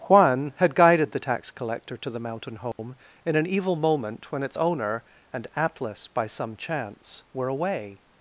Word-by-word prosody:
Juan 145 -8 +7
had 180 +2 +4
guided 170 -3 +8
the - - -2
tax 125 -4 -3
collector 115 +1 -7
to 125 +4 -7
the 120 -2 -7
mountain 115 +1 -8
home 115 +1 -9 0.3
in 165 -2 0
an 155 0 +4
evil 190 0 0
moment 150 -9 -1
when 145 -3 -3
its 135 - -5
owner 115 -10 0 0.3
and - - -7
Atlas, - - -3
by - - -2
some 110 0 -3
chance 130 -3 -7
were 130 -1 -3
away. 135 - -3
135 Hz, 175 wpm, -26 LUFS, 115-165 Hz, 0.3 s, guided